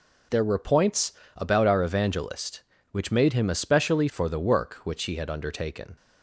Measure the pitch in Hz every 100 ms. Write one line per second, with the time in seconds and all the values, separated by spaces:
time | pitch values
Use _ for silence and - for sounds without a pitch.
0 | _ _ _ 117 107 101 - 143 202 -
1 | - - - - 92 104 107 98 87 98
2 | 104 90 - - - - _ _ _ 101
3 | - 110 151 123 104 85 - 147 - 156
4 | 147 - 82 78 92 117 - - - 78
5 | - 82 78 78 73 - 80 - - 82
6 | _ _